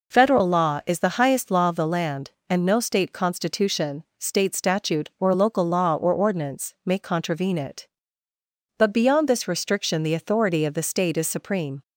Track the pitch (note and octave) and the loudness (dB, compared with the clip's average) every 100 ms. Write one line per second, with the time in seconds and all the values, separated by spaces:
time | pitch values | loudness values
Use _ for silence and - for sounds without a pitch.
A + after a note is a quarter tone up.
0 | _ A#3+ C4 B3+ F3+ F3 D#3+ D3 - F3 | _ 4 6 4 4 2 2 -2 -4 -2
1 | F#3 - B3+ C4 - F#3 F3 E3+ D#3+ F3 | -2 2 2 2 0 0 0 0 -2 -2
2 | E3 C#3 - _ _ F3+ F3 A3+ - G3 | -2 -6 -10 _ _ 0 2 0 0 -2
3 | F3+ - F3+ F3 E3 - G3 - D3+ C#3+ | -2 -2 -4 -4 -6 -2 -2 -2 -4 -6
4 | - _ - G3+ G3 - F#3+ F#3+ - D#3 | -14 _ -4 -2 -2 -2 -2 -2 0 -2
5 | D3+ _ F#3+ F#3 G#3+ - E3+ F3 F3+ D3+ | -4 _ 0 2 2 2 0 0 0 2
6 | F3 F3 G#3 F3+ C#3+ E3+ - _ - F#3 | 0 2 0 0 -6 -8 -12 _ -4 -4
7 | - E3+ - D#3+ F#3 F3 C#3 - - _ | -2 -4 -2 -2 -2 -2 -4 -12 -20 _
8 | _ _ _ _ _ _ _ _ A3 A3+ | _ _ _ _ _ _ _ _ 2 4
9 | A#3+ D4 D4 A#3+ - E3+ - G3+ - E3 | 4 4 2 0 0 -6 -2 -2 -2 -2
10 | D#3 D#3+ - G#3+ G#3+ E3 D3+ D3+ D#3+ - | -2 -4 0 0 2 0 0 -2 -4 -2
11 | F3+ D#3+ D#3+ E3+ - G3 D3 C#3 _ | 0 -2 -4 -6 -4 -4 -4 -8 _